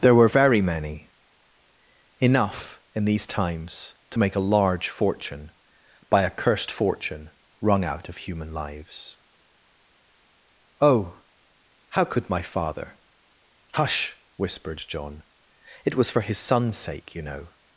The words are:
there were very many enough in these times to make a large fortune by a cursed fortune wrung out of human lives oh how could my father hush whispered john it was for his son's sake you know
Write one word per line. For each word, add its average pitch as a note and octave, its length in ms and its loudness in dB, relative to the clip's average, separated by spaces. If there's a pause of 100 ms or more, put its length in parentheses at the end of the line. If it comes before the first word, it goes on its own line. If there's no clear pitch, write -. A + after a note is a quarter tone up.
there B2 140 8
were A#2 240 6
very C3 220 4
many D#2+ 500 -4 (1040)
enough B2+ 640 0 (140)
in G#2 100 -2
these G#2 220 2
times E2+ 680 -4 (160)
to - 100 -2
make G2+ 200 2
a G2 140 0
large F#2+ 380 2
fortune D#2 600 -4 (580)
by G2 140 4
a F2+ 80 0
cursed - 400 0
fortune D#2+ 600 -4 (300)
wrung G2+ 220 2
out D#2+ 240 -6
of - 100 -12
human D#2+ 360 -10
lives D2+ 640 -10 (1600)
oh A#2 420 2 (680)
how F#3+ 140 0
could - 260 -2
my F2+ 140 -2
father - 560 -8 (760)
hush - 420 0 (200)
whispered E2 520 -6
john D2 360 -10 (600)
it - 120 -2
was A#2+ 160 2
for A#2+ 100 0
his G#2+ 160 -2
son's A#2+ 400 2
sake - 380 -2
you E2 80 -8
know C#2+ 240 -12 (300)